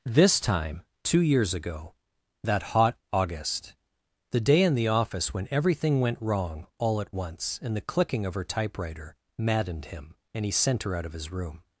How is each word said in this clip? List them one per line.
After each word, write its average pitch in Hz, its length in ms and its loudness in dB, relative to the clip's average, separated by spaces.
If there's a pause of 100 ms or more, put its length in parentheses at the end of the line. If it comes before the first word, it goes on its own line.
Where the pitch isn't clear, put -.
This 143 340 6
time, 80 420 0 (220)
two - 160 4
years 131 340 4
ago, 80 400 -8 (500)
that 104 300 -2
hot 113 240 6 (160)
August. 87 640 -2 (560)
The 120 100 2
day 147 220 4
in 175 100 2
the 117 140 2
office 110 440 0
when 98 200 -4
everything 151 480 2
went 120 200 2
wrong 92 460 -2 (140)
all 110 220 0
at 101 120 -8
once 90 480 -6
and 113 140 -2
the 104 100 -4
clicking 131 400 0
of 92 80 -2
her 92 100 -4
typewriter 82 720 -6 (220)
maddened 107 480 -2
him 78 300 -12 (180)
and 110 100 -4
he 104 60 -2
sent 120 340 0
her 92 120 -2
out 85 100 -4
of 80 80 -8
his 80 180 -10
room. 85 300 -6 (200)